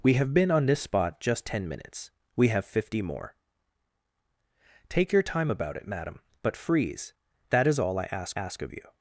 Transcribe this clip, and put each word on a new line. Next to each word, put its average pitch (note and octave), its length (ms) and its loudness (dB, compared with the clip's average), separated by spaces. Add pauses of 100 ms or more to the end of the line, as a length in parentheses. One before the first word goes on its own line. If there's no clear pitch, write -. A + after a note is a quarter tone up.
We C3 120 6
have C3+ 180 0
been F#3 160 4
on D#3 160 4
this C#3 160 4
spot F2 380 -2
just - 260 -2
ten F#2+ 240 -4
minutes; - 400 -12 (260)
we B2 120 6
have G#2+ 180 0
fifty A2 380 -2
more. C#2 320 -8 (1500)
Take - 240 2
your G3 80 6
time D#3+ 300 -2
about D#2 260 -4
it, - 100 -12
madam, F#2 340 -8 (220)
but A2+ 140 0
freeze, - 560 -2 (380)
that B2+ 180 4
is D3 100 2
all F#2+ 220 0
I F2+ 100 -6
ask F#2+ 300 -8
ask F#2+ 300 -8
of C2+ 100 -8
you." - 100 -14 (200)